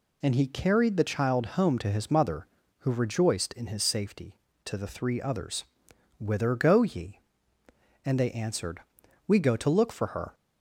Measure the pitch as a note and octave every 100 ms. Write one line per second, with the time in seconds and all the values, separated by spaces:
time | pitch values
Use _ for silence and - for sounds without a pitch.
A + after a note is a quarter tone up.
0 | _ _ C#3+ B2 C3 - F#3 G#3+ A#3 F#3+
1 | - - C3+ B2+ A2+ - F#3 B2 G#2 G#2
2 | - D#3 D3+ D#2 - _ _ _ C3+ A#2+
3 | A#2 - F3+ G2 - - A2+ G#2+ - A2
4 | G2+ - F2+ _ _ _ - G2+ G2 -
5 | B2 A#2+ B2+ A2 - - - _ _ -
6 | _ _ G#2 G#2 A2+ A#2+ D3+ G#3+ A3 F2
7 | F2+ - _ _ _ _ _ _ _ _
8 | C#3 C3 B2 A#2+ A2 - F2 E2 _ _
9 | _ _ - G#3 C#3 A2+ C#3+ F3 A#3 -
10 | G#2+ F2 E2+ _ _ _